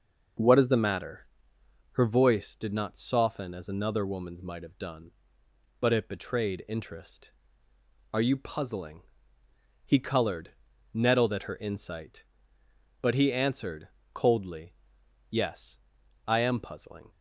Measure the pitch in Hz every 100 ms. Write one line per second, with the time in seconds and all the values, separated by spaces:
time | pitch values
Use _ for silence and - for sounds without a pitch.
0 | _ _ _ - 113 127 127 123 107 95
1 | 76 - - _ _ _ _ _ _ -
2 | 120 120 131 107 - - 110 104 104 -
3 | - 120 113 - 90 90 87 98 107 107
4 | 98 95 87 87 92 85 82 _ 90 80
5 | 82 _ _ _ _ _ _ _ 120 113
6 | - 95 - 120 107 92 - 113 - 82
7 | - - - _ _ _ _ _ _ _
8 | _ 110 120 135 - - 131 107 78 80
9 | - _ _ _ _ _ _ _ - 135
10 | - 135 113 85 90 _ _ _ _ 113
11 | 120 127 113 101 - 90 107 101 - 82
12 | 78 - _ _ _ _ _ _ _ _
13 | 123 123 139 123 139 127 98 78 - _
14 | _ - 123 117 92 82 80 _ _ _
15 | _ _ _ 110 90 - - - _ _
16 | _ _ - 113 120 123 - 78 - 82
17 | - _